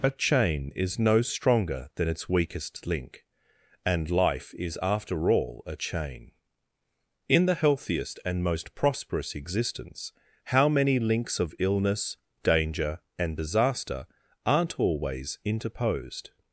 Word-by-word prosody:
A 135 - +6
chain 105 - +2
is 95 +1 -2
no 110 -1 +5
stronger 105 - +1
than 85 - -1
its 80 0 -3
weakest 90 -2 -2
link, 80 -8 -5 0.6
and 85 -3 +1
life 90 +1 +2
is 85 -2 -5
after 95 -4 0
all - - +2
a - - -6
chain. 75 -6 -6 1.0
In 180 - +7
the 180 - +4
healthiest 150 -5 0
and 90 -1 -1
most 85 -1 -2
prosperous 140 -2 -1
existence, 90 +11 -4 0.3
how 135 +3 +5
many 140 -3 +4
links 115 0 0
of 85 -4 -1
illness, 100 +2 +1 0.2
danger, 80 0 +2 0.2
and 80 -3 -2
disaster 110 - 0 0.4
aren't 165 +5 +2
always 70 -3 -1
interposed? 110 +1 -3
90 Hz, 125 wpm, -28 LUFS, 80-120 Hz, 1.0 s, In